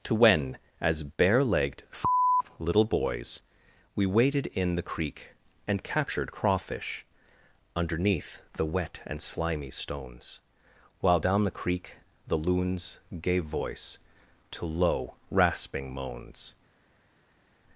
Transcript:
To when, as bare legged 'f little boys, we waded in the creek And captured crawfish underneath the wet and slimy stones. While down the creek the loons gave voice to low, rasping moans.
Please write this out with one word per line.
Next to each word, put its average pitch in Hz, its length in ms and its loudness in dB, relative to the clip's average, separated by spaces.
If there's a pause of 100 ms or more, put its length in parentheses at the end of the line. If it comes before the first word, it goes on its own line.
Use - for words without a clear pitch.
To - 120 0
when, 85 420 4 (220)
as 82 240 0
bare 95 400 2
legged 78 480 0
'f - 140 -6 (520)
little 107 280 2
boys, 65 580 -2 (520)
we 98 120 2
waded 135 400 2
in 90 260 0
the 85 100 0
creek - 520 -6 (320)
And 101 160 -2
captured - 500 -4
crawfish - 760 -2 (720)
underneath 85 640 0 (160)
the 82 100 0
wet 82 400 -4
and 76 160 -6
slimy 78 500 0
stones. 64 680 -6 (600)
While 87 180 6
down 95 280 4
the - 140 -2
creek - 380 -2 (300)
the 80 100 0
loons 90 640 0 (220)
gave 90 220 2
voice 71 520 -4 (540)
to - 160 -6
low, 78 500 0 (140)
rasping 82 640 2
moans. 60 640 -8 (1200)